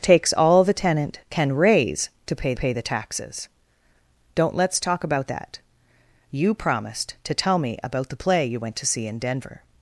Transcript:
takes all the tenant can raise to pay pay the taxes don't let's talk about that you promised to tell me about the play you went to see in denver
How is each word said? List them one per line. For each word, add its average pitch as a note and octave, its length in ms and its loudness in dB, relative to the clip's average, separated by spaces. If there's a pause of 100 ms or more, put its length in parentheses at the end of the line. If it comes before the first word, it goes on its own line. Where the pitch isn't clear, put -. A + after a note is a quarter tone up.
takes - 320 4
all E3+ 300 6
the G3 100 2
tenant D#3 460 -2 (100)
can C#3 220 0
raise C#3 580 2 (160)
to D3+ 100 -4
pay C3 180 -2
pay B2+ 180 -2
the A2+ 100 -4
taxes - 640 -8 (880)
don't E3 220 2
let's F3+ 240 0
talk F3+ 240 -2
about C#3+ 240 -2
that - 320 -10 (720)
you F#3 240 0
promised A2 680 -4
to - 140 -4
tell F#3 240 2
me A#2+ 240 -2
about C3 260 -4
the C3+ 60 -10
play F3+ 280 2
you A#2+ 140 -2
went A2 200 -6
to - 80 -10
see A2+ 200 -2
in A2 140 -8
denver B2+ 420 -6 (200)